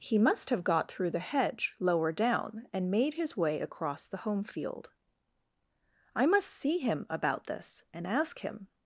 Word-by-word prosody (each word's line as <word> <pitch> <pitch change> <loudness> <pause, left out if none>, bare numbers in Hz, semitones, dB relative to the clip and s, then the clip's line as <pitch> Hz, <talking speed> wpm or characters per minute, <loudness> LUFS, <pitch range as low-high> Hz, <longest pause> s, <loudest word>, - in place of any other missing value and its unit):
He 220 - +2
must 220 +5 +4
have 245 -9 +1
got 165 -2 +2
through 180 -2 -2
the - - -1
hedge 250 +4 0
lower 170 -3 +3
down, 225 +3 0
and 185 -1 -1
made 245 +10 +3
his 325 -5 -3
way 155 -4 +1
across 145 -2 -3
the 195 - -7
home 205 -2 0
field. - - -7 1.3
I 255 - +4
must 395 +5 +5
see 310 +6 +1
him - - -1
about - - -1
this - - -1
and 170 +2 -7
ask 290 - +1
him. 195 -2 -8
210 Hz, 175 wpm, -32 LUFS, 175-270 Hz, 1.3 s, must